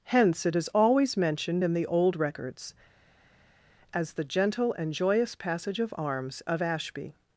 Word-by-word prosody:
Hence 205 -9 +4
it 175 -1 +1
is 170 -2 0
always 245 +3 +4
mentioned 170 +1 0
in 175 -2 +2
the 170 -1 0
old 175 +1 +3
records, 145 -5 -5 1.2
as 165 -2 -3
the 160 - -3
Gentle 210 - +1
and 160 -2 -4
Joyous 200 +9 +1
Passage 185 +4 -4
of 230 -1 -2
Arms 135 -4 -5
of 165 +1 -1
Ashby. 165 -2 -4
170 Hz, 155 wpm, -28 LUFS, 160-205 Hz, 1.2 s, Hence